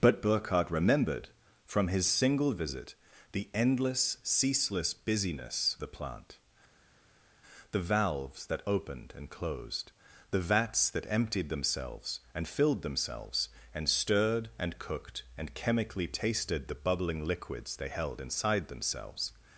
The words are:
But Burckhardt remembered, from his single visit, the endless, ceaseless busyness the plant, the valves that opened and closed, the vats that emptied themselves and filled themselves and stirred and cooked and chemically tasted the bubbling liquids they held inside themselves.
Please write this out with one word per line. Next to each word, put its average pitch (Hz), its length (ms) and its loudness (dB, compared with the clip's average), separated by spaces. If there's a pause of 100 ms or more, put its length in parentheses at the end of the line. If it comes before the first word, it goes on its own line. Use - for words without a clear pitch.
But 107 180 8
Burckhardt 101 520 4
remembered, 85 580 4 (340)
from 98 260 2
his 92 180 2
single 139 460 2
visit, 69 420 -6 (380)
the 101 200 -4
endless, 127 720 2
ceaseless 107 720 0
busyness 90 840 -2
the 73 80 -4
plant, 62 520 -10 (1300)
the 98 100 2
valves 85 640 0
that 76 220 -2
opened 69 500 -2
and 71 100 -10
closed, 65 640 -6 (380)
the 98 100 2
vats 104 520 2
that - 200 -4
emptied 107 380 0
themselves 67 680 -4 (140)
and 82 140 -4
filled 143 360 2
themselves 58 680 -4 (240)
and 78 160 -2
stirred 110 680 2
and 87 180 -2
cooked - 460 -6 (120)
and 78 200 -8
chemically 110 520 0
tasted 85 600 -2
the 73 80 -4
bubbling 85 500 0
liquids 67 500 -4
they 69 140 -6
held 69 320 -4
inside 87 480 -2
themselves. 55 640 -6 (260)